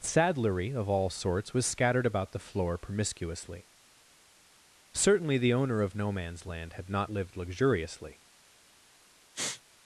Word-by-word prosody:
Saddlery 120 - +3
of 110 -7 -3
all 95 -1 +2
sorts 90 +4 -2
was 125 -1 +2
scattered 125 +1 +3
about 100 -5 0
the - - -6
floor 90 -3 -3
promiscuously. 90 -2 -5 1.3
Certainly 175 -9 +5
the 125 -1 +4
owner 120 -4 +2
of 100 -1 -1
No 105 0 -1
Man's 85 -3 -7
Land 85 -2 -9
had 95 - -12
not 100 +1 -1
lived 100 -3 -5
luxuriously. 90 +1 -1
100 Hz, 130 wpm, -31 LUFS, 90-125 Hz, 1.3 s, Certainly